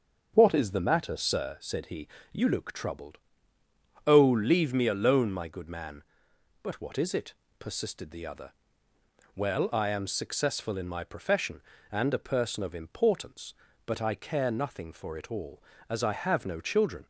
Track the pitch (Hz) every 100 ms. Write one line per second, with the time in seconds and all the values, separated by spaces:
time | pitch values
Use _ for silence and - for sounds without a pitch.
0 | _ _ _ - 220 151 107 95 92 165
1 | - 78 - 87 67 76 - 82 - 82
2 | 71 - - - 233 110 - - 107 71
3 | 73 - _ _ _ _ _ _ _ -
4 | - 147 135 117 107 180 151 127 120 98
5 | 117 139 113 92 82 90 82 85 78 73
6 | _ _ _ _ _ _ 202 - 76 -
7 | 175 165 - - _ _ 117 - - -
8 | 78 82 80 69 69 _ _ _ _ _
9 | _ _ _ - 101 98 196 113 104 104
10 | 98 - 113 - 143 - - 95 90 85
11 | 82 85 - 196 - 76 - - _ 104
12 | 131 127 - 131 117 - 92 85 82 -
13 | 233 190 - - - - _ _ - 113
14 | 110 101 - 151 127 113 139 - 82 -
15 | 92 80 - 110 73 - - - - 113
16 | 110 98 185 165 95 95 - 208 160 85